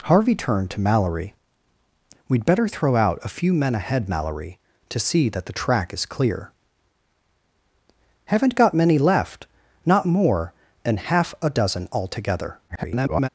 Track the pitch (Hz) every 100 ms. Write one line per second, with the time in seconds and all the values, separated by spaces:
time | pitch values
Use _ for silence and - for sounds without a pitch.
0 | - 180 226 208 - 101 92 - 101 110
1 | 92 82 98 _ _ _ _ _ _ _
2 | _ - _ 127 107 190 220 - 143 120
3 | 104 85 - - 180 170 139 110 - 131
4 | 98 80 78 76 80 - _ _ _ 120
5 | - 170 127 95 - - - 120 90 -
6 | - - 127 87 - _ _ _ _ _
7 | _ _ _ _ _ _ _ _ _ _
8 | _ _ - 214 262 240 233 160 170 151
9 | 147 180 - - - _ _ _ 165 196
10 | 185 180 175 92 87 _ _ _ - 107
11 | - 175 170 - 156 131 104 95 92 120
12 | 95 - 101 90 - - _ - 85 117
13 | 135 127 131